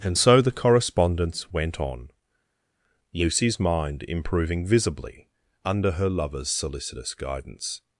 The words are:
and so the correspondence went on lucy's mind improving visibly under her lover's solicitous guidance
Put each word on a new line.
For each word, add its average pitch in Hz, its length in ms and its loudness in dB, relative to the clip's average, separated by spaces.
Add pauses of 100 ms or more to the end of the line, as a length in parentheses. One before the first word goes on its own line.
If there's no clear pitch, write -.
and 92 140 -2
so 123 260 6
the 127 120 0
correspondence 87 1000 2
went 82 280 -2
on 62 300 -6 (1040)
lucy's 85 460 0
mind 80 480 0
improving 85 580 -2
visibly 98 640 0 (360)
under 95 280 0
her 95 160 0
lover's 73 400 -4
solicitous - 640 -8
guidance 67 680 -10 (180)